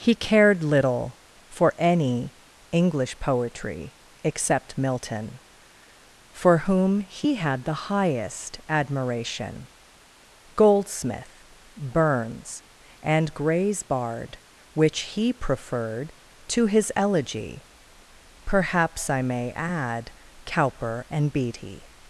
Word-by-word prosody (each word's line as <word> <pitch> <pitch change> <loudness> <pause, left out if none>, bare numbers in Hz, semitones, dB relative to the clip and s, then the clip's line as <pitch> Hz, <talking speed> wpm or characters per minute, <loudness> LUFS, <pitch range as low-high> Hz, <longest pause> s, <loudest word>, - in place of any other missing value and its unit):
He 235 -1 +5
cared 210 -6 +6
little 135 -4 +1 0.3
for - - +2
any 155 -8 +2 0.4
English 170 -7 +1
poetry 120 -4 -4 0.3
except - - 0
Milton 125 -5 -4 0.9
(for 170 -3 +4
whom 190 +1 +3
he 285 +9 -2
had 135 - -2
the 155 -1 -4
highest 185 - -2
admiration), 130 -6 -3 0.9
Goldsmith, 205 -1 +2 0.3
Burns, 130 -5 -1 0.4
and 155 0 +1
Gray's 175 +7 0
Bard, 120 -4 -5 0.4
which 155 0 +3
he 230 +4 -1
preferred 125 - -5 0.3
to 235 -1 +2
his 215 -1 +3
Elegy: 160 - -1 0.8
perhaps 170 -5 +1
I 135 -2 +1
may 125 -1 -4
add 140 -9 -4 0.3
Cowper 115 +2 -2
and 150 -2 0
Beattie. 115 -9 -6
150 Hz, 90 wpm, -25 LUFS, 125-185 Hz, 0.9 s, cared